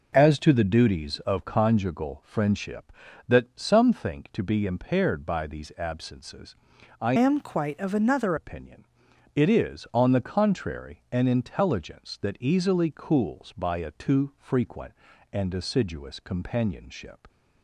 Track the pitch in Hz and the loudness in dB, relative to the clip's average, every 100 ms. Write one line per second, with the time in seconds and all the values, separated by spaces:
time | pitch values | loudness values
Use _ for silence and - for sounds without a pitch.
0 | _ 135 151 147 165 123 98 117 120 90 | _ 6 6 6 4 6 4 6 4 2
1 | 73 - - 95 - 117 110 110 95 73 | -4 -8 -4 -4 -2 0 4 2 0 -4
2 | 76 69 _ - 104 101 - 58 _ - | -8 -10 _ -2 0 0 -4 -14 _ -20
3 | - - - 123 120 - - 214 247 - | -20 -20 2 2 2 -12 2 4 4 2
4 | 104 71 - - 92 107 101 90 - 180 | -4 -6 -10 -6 -2 0 0 -4 -2 0
5 | 175 82 76 82 76 78 78 - 82 78 | 0 -2 -4 -6 -6 -10 -14 -8 -8 -8
6 | - 69 - - - _ _ _ - - | -14 -18 -18 -20 -20 _ _ _ -20 -6
7 | 208 254 262 285 - 170 147 - 196 208 | 0 2 2 0 -4 -6 -6 -6 -4 0
8 | 220 277 220 160 - - 127 120 _ _ | 0 0 0 -4 -6 -16 -18 -20 _ _
9 | _ _ _ - 156 226 80 71 - 117 | _ _ _ 2 4 4 2 -6 -4 2
10 | 127 127 - - 208 185 - 123 - - | 4 4 0 0 2 0 -4 -8 -10 -18
11 | _ 123 127 123 123 - 196 107 - - | _ 0 2 0 -2 -2 0 0 -4 -20
12 | - - 101 - 127 185 185 180 170 - | -18 -8 -8 -4 0 0 0 0 -2 -4
13 | - 156 92 64 - - 87 87 78 - | 0 0 0 -6 -18 -6 -4 -4 -6 -8
14 | - 139 143 _ - 127 113 - 64 _ | -2 0 -2 _ -4 -2 -2 -8 -16 _
15 | - _ _ 101 95 92 - 139 104 80 | -20 _ _ -4 -4 -4 -2 -2 -2 -6
16 | 71 - - 90 87 117 110 64 58 - | -12 -18 -8 -8 -4 -4 -4 -6 -14 -18
17 | - - - _ _ _ | -18 -20 -20 _ _ _